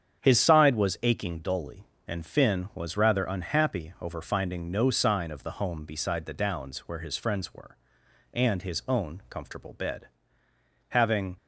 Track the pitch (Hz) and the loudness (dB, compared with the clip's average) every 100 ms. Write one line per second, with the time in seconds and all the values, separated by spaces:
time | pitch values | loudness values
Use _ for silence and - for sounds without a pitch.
0 | _ _ 139 123 - 156 147 113 98 - | _ _ 4 6 8 8 8 6 2 2
1 | 120 117 92 82 90 92 71 62 - _ | 0 0 -2 -4 -2 -2 -4 -12 -20 _
2 | - 85 82 - 123 92 92 - 85 104 | -8 -8 -2 2 4 2 -4 -6 -6 2
3 | 110 98 92 95 90 151 156 90 80 - | 4 4 0 -4 -2 0 0 -4 -8 -10
4 | 87 82 - 101 95 87 85 95 131 - | -8 -8 -4 -2 -2 -4 -4 0 2 2
5 | 117 101 85 73 - - 98 80 73 78 | 0 0 -2 -8 -10 -4 -4 -4 -8 -6
6 | - 85 80 71 101 82 67 65 - 82 | -4 -4 -6 -4 -2 -2 -8 -12 -10 -8
7 | 80 - 117 101 90 - - - _ _ | -6 -4 -2 -2 -4 -12 -20 -20 _ _
8 | _ _ _ - 123 95 92 82 - 127 | _ _ _ 0 0 0 -2 -6 -2 -2
9 | 78 87 - - 73 76 - - 90 60 | -2 -8 -10 -12 -10 -14 -14 -6 -4 -4
10 | - _ _ _ _ _ _ _ _ 123 | -12 _ _ _ _ _ _ _ _ 2
11 | 113 107 95 95 | 4 2 0 -6